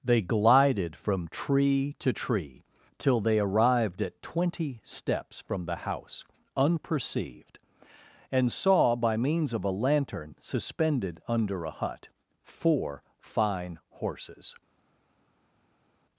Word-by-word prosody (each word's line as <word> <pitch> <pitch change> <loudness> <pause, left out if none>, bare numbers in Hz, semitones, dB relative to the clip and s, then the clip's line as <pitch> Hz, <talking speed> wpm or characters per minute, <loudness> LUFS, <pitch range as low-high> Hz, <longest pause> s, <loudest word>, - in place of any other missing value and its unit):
They 120 -2 +4
glided 110 - +5
from 95 -5 -2
tree 140 - +1
to 130 - +2
tree 90 - -3 0.3
till 125 -4 +3
they 110 0 +3
arrived 110 0 +3
at - - -5
twenty 165 -7 -2
steps - - -5
from 90 -3 -4
the 85 0 -3
house - - -7 0.3
unperceived 150 -1 -1 0.7
and 130 -2 +3
saw 185 -11 +4
by 115 -2 +1
means 145 +3 0
of 110 - -2
a 100 - +1
lantern 115 - 0
suspended 125 - -2
under 100 -7 -1
a 80 - -4
hut, 75 - -6 0.3
four 145 - -1 0.2
fine 90 -6 -2
horses. - - -7
115 Hz, 110 wpm, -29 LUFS, 95-140 Hz, 0.7 s, glided